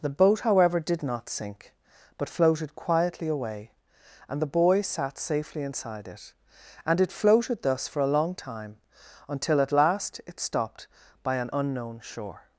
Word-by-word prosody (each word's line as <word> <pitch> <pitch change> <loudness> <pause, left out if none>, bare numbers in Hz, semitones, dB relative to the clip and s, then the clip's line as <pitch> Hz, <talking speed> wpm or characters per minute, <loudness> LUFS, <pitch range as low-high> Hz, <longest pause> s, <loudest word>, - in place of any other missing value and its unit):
The 145 - -2
boat, 190 +9 +5
however, 180 -6 +5
did 165 0 -2
not 120 -4 -4
sink, 105 -1 -8 0.4
but - - -4
floated 160 -3 +2
quietly 170 0 0
away, 115 -8 -4 0.6
and 140 +3 -5
the 155 - +1
boy 175 +6 +4
sat 145 -8 -3
safely 150 0 -3
inside 115 -7 -7
it, - - -14 0.5
and 165 +3 +2
it 185 - +3
floated 225 +2 +3
thus 130 -1 0
for 145 - -6
a 140 - +3
long 150 +5 +2
time, 110 -9 -10 0.5
until 145 +1 +2
at 140 - 0
last 155 +7 +3
it - - -15
stopped - - -3 0.4
by 130 - 0
an 125 -1 -3
unknown 125 -5 -3
shore. 105 -5 -11
145 Hz, 160 wpm, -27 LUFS, 130-170 Hz, 0.6 s, boat